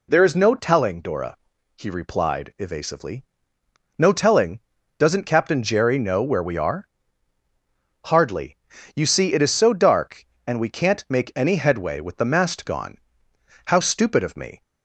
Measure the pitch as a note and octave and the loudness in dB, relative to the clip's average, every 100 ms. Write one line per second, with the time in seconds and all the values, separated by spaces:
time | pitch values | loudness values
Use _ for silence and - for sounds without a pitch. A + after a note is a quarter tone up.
0 | _ D#3 F#3 E3 G3+ C4+ - E3 A#2 F2 | _ 4 4 4 2 2 2 2 2 -4
1 | F2 D2 B1 - _ _ _ _ G#2+ F2 | -8 -6 -8 -12 _ _ _ _ -8 -8
2 | E2 F#2+ D#2+ C#2 C#2+ _ F#2 D#2+ D2 C#2+ | -6 -2 -2 -2 -8 _ -10 -8 -10 -12
3 | D2 B2 _ _ _ _ _ _ _ - | -10 -12 _ _ _ _ _ _ _ 0
4 | E3+ - G#3 G3 F2+ F#2 _ _ _ _ | 2 2 2 2 0 -6 _ _ _ _
5 | D3+ G3 - D#3+ - D3 G#2+ G#2+ A#2 C#3 | 0 0 2 0 2 -4 0 0 2 0
6 | G2+ F#2 C3+ G#2 F2 E2+ D#2+ F3 - _ | 0 -2 0 -2 -2 -4 -4 -4 -12 _
7 | _ _ _ _ _ _ _ _ _ _ | _ _ _ _ _ _ _ _ _ _
8 | - E3 C#3+ F2 C#2 _ _ - - - | 2 2 2 -2 -8 _ _ -20 -12 -4
9 | D3+ - F#3+ D#3+ D3 - A3+ G3 C#3+ F#2+ | 0 0 2 2 0 2 2 4 4 4
10 | C#2+ - _ _ - A#2+ A2+ - F3 G3+ | -2 -14 _ _ -8 -4 -4 -2 -2 -2
11 | - B2+ B2 - C#3+ F#3 C#3+ A#2+ F2 D2 | -2 -2 -2 -2 -2 0 0 0 -4 -8
12 | E2+ - A#2+ D#3+ F3 - - D2 G#1+ - | -10 -4 0 0 -2 -6 -8 -8 -8 -16
13 | _ _ _ _ _ _ - F3+ - - | _ _ _ _ _ _ 0 0 0 -2
14 | A3+ C3 F2 - B1+ - _ _ | 0 0 -2 -8 -16 -16 _ _